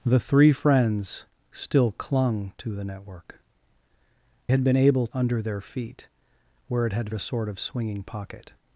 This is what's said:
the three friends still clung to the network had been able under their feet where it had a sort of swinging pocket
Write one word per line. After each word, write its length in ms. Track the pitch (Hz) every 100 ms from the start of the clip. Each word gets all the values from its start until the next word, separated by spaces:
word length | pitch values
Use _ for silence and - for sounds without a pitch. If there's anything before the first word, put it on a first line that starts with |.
the 160 | 117 123
three 320 | - 143 151
friends 720 | 139 151 135 117 107 98 - - _ _
still 400 | - - 143 120
clung 600 | - - 135 127 110 98 -
to 160 | 117
the 100 | 101
network 560 | 98 95 98 90 - - _ _ _ _ _ _ _ _ _ _ -
had 140 | 135
been 140 | 131 131
able 320 | 135 131 117
under 300 | 131 123 117
their 180 | 107 101
feet 460 | - 131 113 - - _ _ _ _ _ _
where 180 | 123 117
it 60 |
had 200 | 101 107
a 60 | 107
sort 320 | - 120 107
of 80 | 98
swinging 440 | - 127 110 101
pocket 500 | 98 107 98 - - _ _